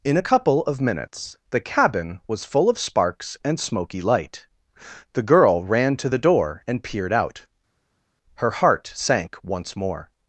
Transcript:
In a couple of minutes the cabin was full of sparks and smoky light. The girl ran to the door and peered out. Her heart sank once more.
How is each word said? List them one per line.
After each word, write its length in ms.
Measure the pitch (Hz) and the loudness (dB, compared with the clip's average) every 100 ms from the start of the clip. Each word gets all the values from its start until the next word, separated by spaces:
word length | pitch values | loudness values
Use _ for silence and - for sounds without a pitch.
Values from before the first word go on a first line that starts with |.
In 140 | 143 | 0
a 60 | 156 | -2
couple 400 | - 254 - 139 | 2 2 4 2
of 160 | 156 135 | 0 0
minutes 560 | 127 85 58 - - - _ | -2 -2 -6 -12 -18 -18 _
the 100 | 123 | -4
cabin 640 | - - 233 101 82 92 | -2 2 2 2 -6 -12
was 200 | - 110 | -8 -8
full 240 | - 139 202 | -2 2 2
of 100 | 233 | 0
sparks 560 | - 107 90 - - - | -2 0 0 -2 -16 -6
and 160 | 143 156 | -4 -4
smoky 420 | - 104 87 92 | -4 -4 -4 -4
light. 460 | 92 117 78 - _ _ _ _ - - _ | 0 0 -2 -18 _ _ _ _ -20 -20 _
The 120 | - | -6
girl 420 | 107 175 123 87 | 4 6 6 4
ran 320 | 92 113 135 139 | 0 0 0 -2
to 120 | 135 | -2
the 140 | 127 | 0
door 420 | 160 156 76 78 - | 2 2 0 -6 -8
and 160 | 123 | -8
peered 300 | - 107 92 | -6 -6 -2
out. 320 | 110 87 - _ _ _ _ _ _ _ _ _ - | 0 -2 -8 _ _ _ _ _ _ _ _ _ -4
Her 120 | 117 | -4
heart 400 | - 170 104 - | 2 2 2 -4
sank 440 | - - 120 82 - | -8 0 0 -2 -14
once 320 | 90 92 85 98 | -8 -6 -6 -6
more. 340 | 95 78 78 _ | -6 -6 -12 _